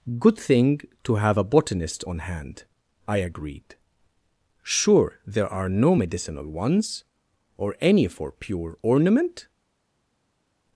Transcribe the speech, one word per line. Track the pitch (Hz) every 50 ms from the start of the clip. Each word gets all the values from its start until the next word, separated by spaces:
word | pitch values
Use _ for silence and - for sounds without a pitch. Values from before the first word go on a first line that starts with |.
| _ 123 120
"Good | 120 - 226 220
thing | - - - 135 120 123 139 143 147 - _ _ _ _
to | - 113
have | 101 107 107 101
a | 104 95
botanist | 104 135 156 151 - 110 90 82 78 - - -
on | - 90 85
hand," | 82 90 87 80 71 67 - - - _ _ _ _ _ _ _ _
I | - 107
agreed. | 101 90 87 82 - 76 76 71 - _ _ - _ _ _ _ _ _ _ _ _ _ _ _ _ _ _ _ _
"Sure | _ - - - - 208 208 160 98 - - _ _
there | 107 101 110 98
are | - - 95 95 92
no | 95 101 123 165 185
medicinal | 160 98 82 85 87 - - 80 69 73 76
ones? | 78 82 98 127 175 208 214 - - - _ _ _ _ _ _ _ _ _ _ _
Or | - 104 101 - _
any | - 170 208 196 123
for | 90 - - 80 71
pure | - _ - - 98 85 82 82 82 _
ornament?" | - 110 127 143 160 185 220 269 349 339 - - - _ _ _ _ _ _ _ _ _ _ _ _ _ _ _ _ _ _ _ _ _ _ _ _ _ _